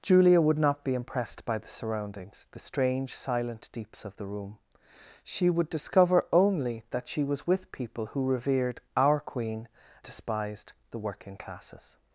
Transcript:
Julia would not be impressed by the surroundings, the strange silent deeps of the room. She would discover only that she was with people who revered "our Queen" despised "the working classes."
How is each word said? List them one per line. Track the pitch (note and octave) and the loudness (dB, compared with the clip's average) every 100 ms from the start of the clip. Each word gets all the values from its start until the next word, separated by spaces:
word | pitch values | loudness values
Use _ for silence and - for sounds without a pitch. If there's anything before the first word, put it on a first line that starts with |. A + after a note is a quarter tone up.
Julia | - F#3 F3+ F3 | 6 6 8 6
would | D#3 D3+ | 4 4
not | D3+ C#3+ | 2 0
be | C#3 | -2
impressed | B2+ A#2+ C3 A#2 - | -4 -2 -4 -4 -6
by | - A2 | -4 -4
the | - | -4
surroundings, | - A2+ A2 G#2 G2+ F#2+ - - | -6 -4 -4 -4 -10 -12 -14 -14
the | - | -8
strange | - - B2+ C3 C3+ | -6 0 0 0 -4
silent | - - A#2+ A#2+ A2+ - | -4 -2 -2 -2 -8 -10
deeps | A#2 G#2+ - | -10 -10 -10
of | G2+ | -10
the | - | -8
room. | G2+ G2+ G2+ G#2+ _ _ _ - - - | -8 -6 -8 -14 _ _ _ -20 -20 -20
She | - - F3 | -8 0 2
would | E3+ D#3+ | 2 0
discover | D#3 - F#3+ F3+ F3+ - | -2 2 6 6 4 4
only | E3+ G3+ F#3 B2 A2+ - | 4 4 2 -2 -4 -6
that | B2 - | -6 -4
she | - | -2
was | C#3+ C#3+ | -2 -2
with | - F#3 - | 0 0 -2
people | - A#2+ - G#2+ | -8 -8 -6 -4
who | C#3 | -2
revered | C3 B2+ C#3+ C3 B2+ B2 _ | 0 0 2 0 0 -4 _
"our | - C#3 D3 | 2 4 2
Queen" | - B2+ A2+ A2 A2+ _ - - | -2 -6 -4 -6 -10 _ -20 -14
despised | - - - G#2+ G#2 G#2 - _ _ | -8 -8 -4 -2 -2 -6 -12 _ _
"the | A#2 | -6
working | G#2 F#2+ - G2 | -6 -6 -14 -12
classes." | - F2+ - - - - _ | -12 -10 -12 -12 -16 -18 _